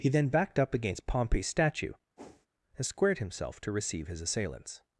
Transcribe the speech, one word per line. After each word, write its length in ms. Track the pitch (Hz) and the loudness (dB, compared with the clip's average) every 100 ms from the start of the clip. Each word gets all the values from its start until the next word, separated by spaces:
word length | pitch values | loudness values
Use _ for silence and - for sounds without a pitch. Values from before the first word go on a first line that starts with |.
He 80 | 139 | 4
then 200 | 151 143 | 4 4
backed 280 | 151 190 - | 2 2 2
up 160 | 135 | 2
against 320 | 123 113 - | 2 -2 -4
Pompey's 400 | - 127 117 110 | -2 -2 2 2
statue, 480 | 95 - 156 - - - _ - - - _ _ _ - | 2 2 2 0 -8 -8 _ -20 -20 -20 _ _ _ -8
and 100 | 127 | -8
squared 320 | - 196 185 | 2 2 2
himself 420 | 95 - 64 - | -4 -4 -6 -6
to 100 | - | -4
receive 340 | 104 - 85 78 | -2 -2 -6 -6
his 160 | 82 | -6
assailants. 580 | 85 117 92 60 - - _ | -4 -2 -2 -6 -14 -18 _